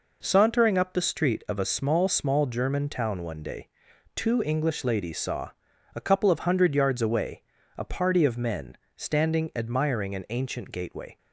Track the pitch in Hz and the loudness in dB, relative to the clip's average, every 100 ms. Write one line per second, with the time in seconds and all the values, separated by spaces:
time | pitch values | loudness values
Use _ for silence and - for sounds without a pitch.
0 | _ _ - 190 220 240 226 185 180 180 | _ _ 2 4 4 4 4 4 0 -2
1 | - - 127 110 - 98 98 - 135 165 | -4 0 0 0 -2 -2 -2 -2 0 2
2 | 185 - 143 143 143 117 131 143 143 - | 2 0 0 0 0 0 0 0 -2 -2
3 | 113 95 85 78 76 57 - _ _ _ | -2 -2 -4 -6 -8 -8 -12 _ _ _
4 | _ - 226 240 156 156 160 - 127 110 | _ -4 0 0 0 0 0 0 0 0
5 | 87 80 - 76 65 _ _ _ _ 120 | -2 -6 -4 -4 -6 _ _ _ _ -12
6 | - 196 202 165 175 180 180 139 135 123 | 0 4 4 2 0 2 2 4 0 2
7 | 113 113 85 - _ _ _ - - - | 0 0 -2 -6 _ _ _ -10 -6 -2
8 | 185 180 143 120 120 90 64 - _ - | 2 4 2 2 -2 -4 -6 -16 _ -14
9 | - 151 160 160 160 - 113 123 147 117 | -2 0 2 0 -2 -4 -2 0 0 0
10 | 98 98 - 120 131 - 78 90 90 78 | -2 -6 -4 -4 -4 -6 -8 -6 -6 -8
11 | - - _ | -12 -16 _